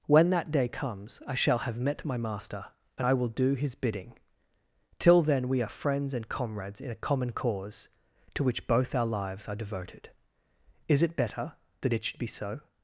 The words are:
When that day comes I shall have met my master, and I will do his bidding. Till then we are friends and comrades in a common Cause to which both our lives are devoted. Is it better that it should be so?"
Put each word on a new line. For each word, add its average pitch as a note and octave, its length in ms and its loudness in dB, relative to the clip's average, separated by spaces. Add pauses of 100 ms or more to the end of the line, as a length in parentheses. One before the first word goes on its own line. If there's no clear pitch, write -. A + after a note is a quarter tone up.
When D#3+ 240 8
that E3+ 200 0
day C3+ 160 2
comes G#2 600 -6
I C3+ 80 -4
shall B2 240 4
have A#2 200 -4
met C#3 240 -2
my C3+ 140 -2
master, G#2 480 -4 (320)
and B2+ 100 0
I B2+ 100 4
will B2 160 2
do C3 260 2
his C3 200 -2
bidding. G2+ 420 -4 (840)
Till F3 220 8
then C#3 280 2
we C3 120 2
are G#2+ 80 -2
friends C#3 440 -2
and A#2 160 -6
comrades G#2 520 -6
in C3 100 -8
a A2 40 -6
common B2+ 360 0
Cause G#2 580 -4 (460)
to - 80 0
which B2+ 240 0
both B2 280 2
our A#2+ 100 2
lives G2+ 440 -4
are G#2 60 -4
devoted. G2+ 560 -8 (760)
Is C#3+ 160 4
it E3 140 -2
better B2 360 -4 (280)
that A#2 120 2
it A2 100 0
should - 160 -6
be A#2 80 -2
so?" G#2+ 340 -6 (220)